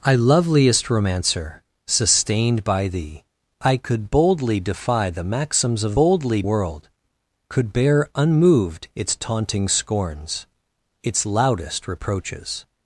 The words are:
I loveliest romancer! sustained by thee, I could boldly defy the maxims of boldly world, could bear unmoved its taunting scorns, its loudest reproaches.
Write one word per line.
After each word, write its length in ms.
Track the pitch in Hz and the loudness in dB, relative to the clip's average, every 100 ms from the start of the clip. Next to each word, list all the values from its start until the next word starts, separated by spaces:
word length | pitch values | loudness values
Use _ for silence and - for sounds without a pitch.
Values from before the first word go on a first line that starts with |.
I 120 | 139 | 2
loveliest 720 | 131 117 160 170 151 131 120 - | 4 6 4 4 4 6 4 0
romancer! 720 | 113 98 90 - 90 78 - _ _ | 0 0 0 -2 -4 -8 -14 _ _
sustained 760 | - - 107 - - 107 117 113 | -4 -2 2 0 0 0 0 0
by 240 | 104 95 98 | 0 -2 -2
thee, 360 | 90 78 78 _ _ _ _ | -4 -8 -14 _ _ _ _
I 160 | 131 131 | -2 0
could 320 | - 113 104 | -2 -4 0
boldly 500 | 139 175 180 123 107 | 2 4 2 0 -2
defy 520 | 92 92 - 117 95 | -2 -4 -2 0 -2
the 120 | 85 | -4
maxims 600 | 87 120 151 - 123 113 | -6 -4 -2 -2 0 -2
of 120 | 107 | -2
boldly 500 | 104 165 185 131 107 | 2 2 2 0 -2
world, 460 | 98 107 90 78 _ _ _ _ _ _ _ | 0 -2 -2 -8 _ _ _ _ _ _ _
could 240 | - 110 | -4 -2
bear 380 | 120 135 147 - | 0 2 2 0
unmoved 760 | - 156 156 180 143 90 85 - | 0 2 4 6 4 2 -6 -12
its 200 | - 104 | -8 -6
taunting 520 | - - 110 110 101 98 | -6 -4 -4 -2 -2 0
scorns, 800 | - - 107 90 76 78 - - _ _ _ _ _ | -2 -2 -2 -2 -6 -10 -12 -14 _ _ _ _ _
its 220 | 117 - | -4 -4
loudest 640 | 107 101 131 107 78 - - | -2 0 2 0 -6 -10 -8
reproaches. 800 | 87 - 98 - 85 - - - _ | -8 -4 -4 -6 -12 -10 -12 -14 _